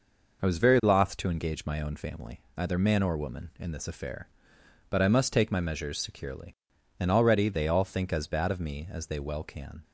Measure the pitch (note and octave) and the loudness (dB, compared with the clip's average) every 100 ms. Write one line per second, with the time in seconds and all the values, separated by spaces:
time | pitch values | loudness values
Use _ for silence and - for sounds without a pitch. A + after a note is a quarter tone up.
0 | _ _ _ _ F#2+ E2+ A#2+ B2+ G#2+ F#2+ | _ _ _ _ 0 4 6 6 6 6
1 | G2 - F#2+ E2 D#2+ D#2 - D2+ D2+ D2+ | 4 0 -4 -2 -2 -4 -4 -4 -4 -4
2 | D#2 D2 A1+ - _ - E2+ F2+ G#2 G#2 | -8 -10 -12 -14 _ -6 -2 2 4 4
3 | F#2+ D#2+ C#2+ C2 D#2+ - F2 D2 - - | 2 -2 -4 -8 -12 -10 -8 -6 -8 -8
4 | C2 - - _ _ _ - _ _ F#2+ | -8 -10 -14 _ _ _ -20 _ _ 2
5 | F#2+ B2 C3 A#2+ A2 F#2 E2+ D#2 D2 D2 | 4 4 4 0 2 0 -2 -4 -6 -8
6 | - - C#2 C2+ E2+ - _ _ _ _ | -10 -8 -10 -10 -14 -20 _ _ _ _
7 | F2+ G#2 A#2 G#2 G#2 F2+ D2+ F2+ F#2+ F#2 | 2 4 4 4 2 0 2 2 0 -2
8 | F#2 D#2+ D2+ D#2 F2+ F#2 D#2+ C#2+ D#2 D#2+ | -2 -2 -2 -2 -2 -2 -4 -6 -8 -10
9 | E2+ D2+ C#2+ D2+ D#2 D2+ C#2 - - | -6 -6 -4 -6 -8 -12 -12 -14 -18